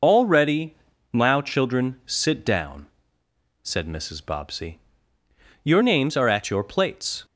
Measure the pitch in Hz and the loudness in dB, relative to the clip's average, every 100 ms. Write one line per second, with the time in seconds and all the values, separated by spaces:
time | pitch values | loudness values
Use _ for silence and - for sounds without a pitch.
0 | 151 220 240 156 147 151 160 _ _ _ | 6 4 6 4 4 0 -4 _ _ _
1 | _ 117 120 143 139 - 131 127 127 127 | _ 0 2 2 0 -2 0 0 -2 -6
2 | - - 156 156 - 92 73 69 73 _ | -10 -4 -2 -2 0 -2 -2 -12 -20 _
3 | _ _ _ _ _ _ - 95 80 80 | _ _ _ _ _ _ -6 -6 -4 -8
4 | - 78 - 76 73 - 85 80 _ _ | -10 -14 -8 -8 -8 -12 -12 -14 _ _
5 | _ _ _ _ - _ 151 175 247 165 | _ _ _ _ -20 _ 2 4 4 2
6 | 135 147 123 104 - 98 101 - 180 - | 0 2 2 2 0 -4 -2 -2 -2 -4
7 | - - - | -10 -10 -14